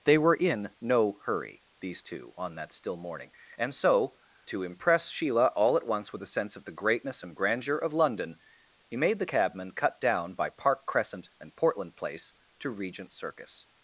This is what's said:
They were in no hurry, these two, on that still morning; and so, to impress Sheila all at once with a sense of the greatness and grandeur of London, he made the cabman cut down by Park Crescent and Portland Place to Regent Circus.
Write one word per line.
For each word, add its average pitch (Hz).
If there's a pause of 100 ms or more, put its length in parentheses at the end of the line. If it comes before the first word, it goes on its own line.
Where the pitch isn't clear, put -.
They 151
were 165
in 117
no 117
hurry, 78 (140)
these 90
two, 62
on 87
that 78
still 92
morning; 82 (260)
and 131
so, 135 (300)
to 98
impress 90
Sheila 123
all 117
at -
once 104
with 98
a 98
sense 107
of 101
the 95
greatness 107
and 87
grandeur 123
of 151
London, 110 (500)
he 117
made 190
the 202
cabman 95
cut -
down 95
by 78
Park -
Crescent 107 (100)
and 78
Portland 98
Place - (260)
to 147
Regent 98
Circus. - (160)